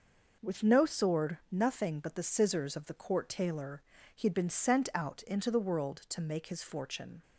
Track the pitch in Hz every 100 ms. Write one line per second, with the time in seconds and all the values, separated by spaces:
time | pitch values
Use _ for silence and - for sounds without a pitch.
0 | _ _ _ _ 196 190 214 247 311 -
1 | 196 165 156 170 _ 185 247 - 185 151
2 | 147 - 170 - 208 170 139 151 151 -
3 | - 185 - - 180 156 139 143 _ -
4 | - - 214 180 180 - - 262 254 -
5 | 147 - - 202 233 226 190 170 139 139
6 | - - 160 156 - 170 - 151 135 -
7 | 120 170 _